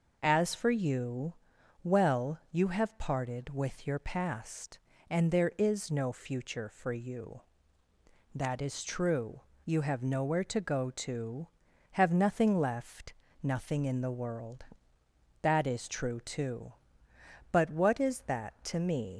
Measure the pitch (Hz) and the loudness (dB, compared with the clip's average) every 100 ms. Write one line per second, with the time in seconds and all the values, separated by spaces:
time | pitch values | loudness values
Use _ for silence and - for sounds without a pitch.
0 | _ _ 156 156 175 - 233 233 165 131 | _ _ 4 4 4 0 0 2 2 0
1 | 123 123 151 - _ _ _ _ 170 196 | -2 -4 -6 -8 _ _ _ _ 2 4
2 | 175 127 127 160 _ 165 190 185 220 _ | 6 4 0 -6 _ -2 0 0 -2 _
3 | - 135 120 120 127 139 135 - - 143 | -2 -2 -2 -8 -8 -4 -4 -4 -6 -4
4 | - 180 180 110 - - - - _ _ | -4 -4 -4 -4 -8 -14 -16 -18 _ _
5 | _ 165 170 175 170 - 214 208 - 147 | _ 2 4 4 2 2 0 0 -2 0
6 | 131 120 - 131 - 123 110 - 127 120 | 0 -4 -6 -6 -4 -8 -8 -6 -6 -4
7 | 123 123 - - _ _ _ _ _ _ | -6 -10 -10 -14 _ _ _ _ _ _
8 | _ _ _ 135 135 127 143 - - - | _ _ _ -4 -4 -2 -4 -6 -8 0
9 | 180 151 110 - _ - - 160 147 131 | 2 2 -2 -10 _ -14 -2 0 0 0
10 | 131 135 135 170 190 226 175 139 127 - | 0 0 0 0 0 -4 -2 -2 -2 -6
11 | - 120 113 123 165 _ _ _ _ - | -6 -4 -6 -8 -12 _ _ _ _ 4
12 | 185 175 202 - 220 190 139 120 - - | 4 6 4 4 4 4 2 0 -8 -18
13 | - - _ _ 139 127 - 147 139 127 | -18 -20 _ _ -2 -2 -2 0 0 0
14 | 127 123 120 113 113 127 - - _ _ | -2 -4 -6 -6 -10 -14 -18 -20 _ _
15 | _ _ _ _ 156 156 139 120 - - | _ _ _ _ 4 4 2 -2 -6 -4
16 | 127 117 - - 139 117 - - _ _ | -4 -4 -6 -4 -4 -4 -12 -18 _ _
17 | _ - - - - 175 160 156 190 240 | _ -20 -20 -20 2 2 2 4 2 4
18 | 269 247 - 123 107 _ - 170 175 151 | 0 0 -4 -4 -6 _ -6 -2 0 0
19 | 220 | -2